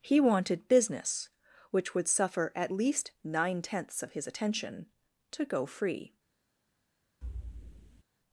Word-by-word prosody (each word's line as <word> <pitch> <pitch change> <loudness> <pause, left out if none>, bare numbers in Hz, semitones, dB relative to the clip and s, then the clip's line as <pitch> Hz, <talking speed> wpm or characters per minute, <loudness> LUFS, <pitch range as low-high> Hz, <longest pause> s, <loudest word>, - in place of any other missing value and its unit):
He 290 +1 +5
wanted 190 - +3
business 255 -3 +3 0.4
which 190 -4 0
would 180 -2 -1
suffer 185 -3 +3
at 180 +1 -2
least 255 +10 +1
nine 165 +3 -1
tenths 180 -1 -5
of - - -9
his 150 -2 -6
attention 215 +1 -4 0.4
to 300 - -4
go - - -2
free. - - -5
190 Hz, 115 wpm, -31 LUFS, 175-230 Hz, 0.4 s, He